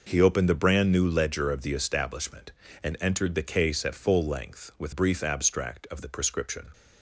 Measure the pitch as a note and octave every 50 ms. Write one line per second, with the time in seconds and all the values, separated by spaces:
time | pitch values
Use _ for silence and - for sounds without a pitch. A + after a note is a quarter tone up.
0 | _ - - F2 F#2 F#2+ F2+ G2 F#2 F2 E2+ D2 F2+ F#2 F#2+ G2 G2+ G2 F#2 F2+
1 | F#2 F2+ E2 E2 D#2+ D2+ - - C#2+ C#2+ C#2+ C2+ C#2 D2 C#2 C2+ - - - D2
2 | C2+ C2+ C2+ C2 - - - - - - - _ - - - - - D2+ D#2+ -
3 | F2 F#2+ F#2+ - G2 F2 E2+ D#2+ - - - F#2+ E2 D#2+ D#2 - - C#2 - -
4 | - G2+ F#2+ F2+ D#2+ D2+ C#2+ C2+ G#1 - - - - - _ _ D2+ D2+ - D#2
5 | F#2 F#2 F2+ - - D#2 D2 C#2+ - - - D2 C2 A#1+ A#1+ - - - - C#2
6 | B1 C#2 - - - - - - - - - - - B1 - - _ - _ _